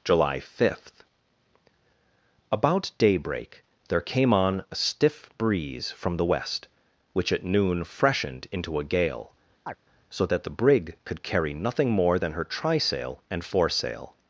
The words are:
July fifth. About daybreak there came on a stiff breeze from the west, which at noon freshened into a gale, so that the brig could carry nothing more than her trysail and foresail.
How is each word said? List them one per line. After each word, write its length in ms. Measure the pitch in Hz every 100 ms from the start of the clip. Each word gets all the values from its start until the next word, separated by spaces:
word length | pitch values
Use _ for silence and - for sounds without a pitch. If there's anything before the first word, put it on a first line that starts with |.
July 360 | - 85 71 67
fifth. 640 | - - 113 - - _ _ _ _ _ _ _ _ _ _ _ _ _ _ _ _
About 400 | 107 139 190 - _
daybreak 640 | 107 92 76 64 58 - _ _ _
there 120 | 87
came 300 | - 127 131
on 320 | 101 95 95 -
a 40 |
stiff 540 | - - - 151 - - -
breeze 540 | 113 98 71 64 -
from 240 | - 95
the 100 | 85
west, 440 | 87 73 - - - _ _ _ _
which 220 | 95 -
at 100 | 92
noon 400 | 92 101 95 87
freshened 640 | 82 - - - 73 65 -
into 260 | 92 85 76
a 60 |
gale, 500 | 73 90 82 60 - _ _ _ 247 - _ _ _
so 160 | - 92
that 180 | 85
the 60 | -
brig 460 | 76 123 135 82 -
could 180 | - -
carry 320 | - 95 78
nothing 380 | 73 110 123 131
more 260 | 104 90 90
than 140 | 85
her 120 | 78
trysail 760 | - - 160 160 - 67 62 64 _
and 140 | 90
foresail. 720 | - 95 80 - 62 58 64 _